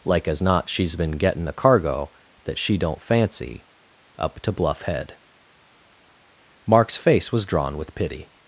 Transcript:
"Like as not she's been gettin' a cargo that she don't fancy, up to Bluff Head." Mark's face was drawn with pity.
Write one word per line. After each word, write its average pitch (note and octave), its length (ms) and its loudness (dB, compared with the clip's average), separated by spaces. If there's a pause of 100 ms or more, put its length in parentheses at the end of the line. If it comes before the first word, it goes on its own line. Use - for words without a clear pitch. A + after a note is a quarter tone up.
"Like F2 240 2
as D#2 140 -2
not F#2 300 2
she's E2 260 -2
been D#2+ 180 -2
gettin' E2 340 -2
a D2 60 -6
cargo D#2 580 2 (340)
that - 140 -6
she G#2 180 0
don't E2 240 -2
fancy, G#2 640 -2 (520)
up - 240 -4
to G#2 120 -2
Bluff D#2+ 300 -2
Head." - 340 -6 (1500)
Mark's A2+ 320 4
face - 360 2
was A2 120 0
drawn D2 320 -2
with D#2 180 -10
pity. C#2 360 -8 (160)